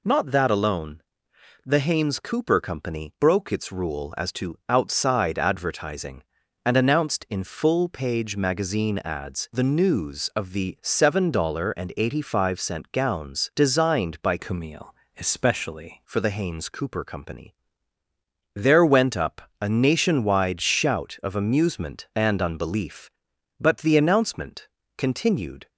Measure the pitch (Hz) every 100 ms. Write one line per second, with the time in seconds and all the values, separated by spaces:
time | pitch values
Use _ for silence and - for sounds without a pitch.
0 | 196 294 156 139 131 101 104 90 78 76
1 | _ _ _ _ - _ 131 143 139 160
2 | 151 - - 240 - 95 - 80 90 80
3 | 78 _ 147 196 - 98 - 95 87 73
4 | 73 - - - 92 78 - 123 - -
5 | 135 123 87 78 82 98 87 - 78 73
6 | 69 65 _ _ _ _ 120 127 127 151
7 | 156 - - 98 92 - 156 170 175 -
8 | 127 117 110 104 92 92 92 107 107 98
9 | 82 76 69 67 - 123 127 151 190 127
10 | 73 71 - - 95 98 92 - - -
11 | 151 170 180 113 80 78 95 - 90 -
12 | 113 147 143 107 95 92 - 82 - 127
13 | 131 87 71 69 - - 143 143 160 147
14 | 85 80 98 90 - 90 80 78 - _
15 | _ - - - 127 - - 78 82 -
16 | _ 120 104 101 92 80 - - 139 90
17 | - 73 - 62 - _ _ _ _ _
18 | _ _ _ _ _ 101 113 160 165 135
19 | 127 104 78 - - _ 104 113 135 165
20 | - 151 104 98 92 90 - - 151 104
21 | - - 98 98 104 135 170 - 78 58
22 | - 110 110 98 90 80 82 104 90 -
23 | - _ _ _ _ _ 151 160 156 151
24 | 151 208 220 - 73 - - _ _ -
25 | 131 123 226 170 78 67 -